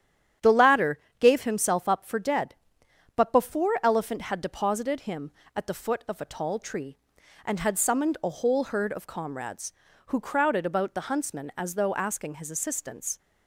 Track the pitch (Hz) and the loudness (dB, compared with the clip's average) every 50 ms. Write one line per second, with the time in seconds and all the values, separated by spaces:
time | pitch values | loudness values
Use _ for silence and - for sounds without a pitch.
0 | _ _ _ _ _ _ _ _ - 226 220 233 247 269 277 247 180 147 151 _ | _ _ _ _ _ _ _ _ 4 6 8 8 8 8 8 6 2 0 -2 _
1 | _ _ _ _ - 240 269 - - 240 214 208 - - 180 180 - 202 190 - | _ _ _ _ 8 8 8 8 0 -4 -2 0 2 2 0 2 2 0 0 0
2 | - - - 220 190 277 285 240 147 - - _ _ _ _ _ _ _ _ _ | 0 -6 -6 -2 0 0 0 0 -2 -4 -10 _ _ _ _ _ _ _ _ _
3 | _ _ _ - 226 226 - 247 - - - 302 349 392 453 - - 233 220 226 | _ _ _ 0 0 4 4 2 2 2 -4 -2 0 0 0 2 2 2 2 2
4 | 208 - 226 156 180 - 202 180 160 180 - - 208 202 208 208 240 262 294 285 | 0 -2 -8 -8 -4 -6 -6 -6 -6 -10 -6 -2 0 0 0 0 -2 -4 -4 -4
5 | - 214 180 151 143 147 _ _ _ - _ 202 - - 190 - - 220 240 220 | -6 -8 -8 -8 -8 -12 _ _ _ -10 _ -10 -8 -6 -10 -6 -4 -4 -4 -4
6 | - - 202 - 151 _ - - 160 156 190 226 - - - 185 139 135 139 _ | -4 -10 -10 -10 -10 _ -8 -6 -4 -4 -4 -6 -6 -6 -8 -8 -8 -8 -14 _
7 | _ _ _ _ _ _ - - - - 208 175 170 214 202 - - - 240 269 | _ _ _ _ _ _ -20 -12 -6 -6 -4 0 -2 -2 0 0 0 0 2 2
8 | 294 320 294 - - 180 156 - - 240 254 277 269 - - 208 202 208 - - | 0 -2 -2 -2 -4 -6 -4 0 0 2 2 2 0 0 -2 -2 -2 -2 -4 -8
9 | - - - 185 160 151 139 131 123 117 101 - - - _ _ _ _ _ _ | -12 -10 -10 -8 -8 -6 -8 -8 -8 -8 -10 -10 -14 -14 _ _ _ _ _ _
10 | _ - - 247 - - - 277 285 311 254 185 165 175 165 190 196 190 _ 185 | _ -4 -4 -4 -4 -2 0 2 2 4 2 0 -2 0 0 0 -2 -2 _ -8
11 | - - 262 294 285 - - 147 139 147 - - 180 180 175 202 202 196 - - | -4 -2 -2 -2 -2 -4 -8 -8 -10 -10 -8 -6 -6 -4 -2 -2 0 0 0 -2
12 | 185 214 - - - 151 151 147 160 147 160 - - 311 285 - _ - - - | -2 -4 -4 -6 -8 -10 -10 -10 -12 -8 -6 -6 -4 -4 -6 -6 _ -10 -14 -10
13 | - - - _ _ _ _ _ _ | -8 -8 -8 _ _ _ _ _ _